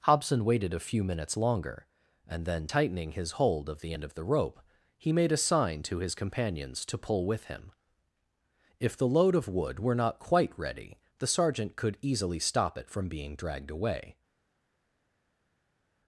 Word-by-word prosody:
Hobson 145 -5 +5
waited 105 -6 +2
a 85 - -2
few 105 +5 -1
minutes 85 -2 -3
longer, 115 -5 0 0.4
and 85 0 -7
then 80 -3 -3
tightening 90 - +1
his 85 -1 -4
hold 75 -2 +2
of 75 0 -8
the 80 0 -6
end 80 -2 -6
of 75 - -10
the - - -9
rope, - - +1 0.4
he 160 - -1
made 170 0 +4
a 155 - +5
sign 150 - +3
to 90 - -3
his 90 -1 -2
companions 95 - -4
to - - -5
pull 100 -5 -1
with 110 +2 -2
him. - - -12 1.1
If - - 0
the 130 - +2
load 175 +8 +6
of 160 -11 +2
wood 90 +1 -2
were 120 +3 +2
not 115 -1 +1
quite 175 0 +3
ready, - - -8 0.2
the - - -3
Sergeant 145 - +2
could 110 -3 -2
easily 100 -12 0
stop 80 - +2
it - - -11
from 95 -3 -4
being 75 -3 -8
dragged 70 -3 -7
away. 75 - -4
95 Hz, 175 wpm, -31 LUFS, 80-125 Hz, 1.1 s, load